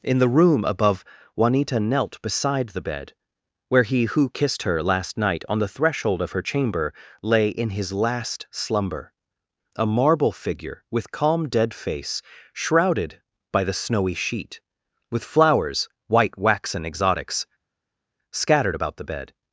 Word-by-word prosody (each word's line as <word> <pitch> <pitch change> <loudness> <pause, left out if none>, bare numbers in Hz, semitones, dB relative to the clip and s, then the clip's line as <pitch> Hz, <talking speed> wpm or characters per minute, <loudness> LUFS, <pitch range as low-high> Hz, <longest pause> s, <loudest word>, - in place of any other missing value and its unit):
In 130 - +1
the 125 -1 +5
room 150 - +5
above 100 -2 +1 0.3
Juanita 125 +2 +2
knelt 120 +3 -1
beside 130 +3 0
the 100 - -7
bed - - -7 0.6
where 125 -1 +6
he 120 +1 +1
who 140 +2 +2
kissed 145 -2 -1
her 80 -2 0
last 95 0 -1
night 105 -3 0
on 105 +2 -1
the 105 - 0
threshold 130 - 0
of 90 - -3
her 95 - -2
chamber 130 +3 -1 0.3
lay 110 0 +3
in 115 +2 -3
his 100 -1 -5
last 115 +3 -2
slumber, 105 -4 -3 0.6
a 110 - 0
marble 135 +8 +3
figure - - -8
with 115 -1 -3
calm 155 +2 +1
dead 115 -4 +1
face 70 -7 -5 0.3
shrouded 165 +2 +1 0.3
by 100 - +3
the 95 0 -2
snowy 95 -2 -1
sheet, - - -4 0.5
with 115 -1 -3
flowers, 155 - +3 0.2
white - - +4
waxen - - +1
exotics, 90 +1 -1 0.8
scattered - - +2
about - - -4
the - - -10
bed. - - -8
115 Hz, 145 wpm, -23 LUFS, 100-135 Hz, 0.8 s, where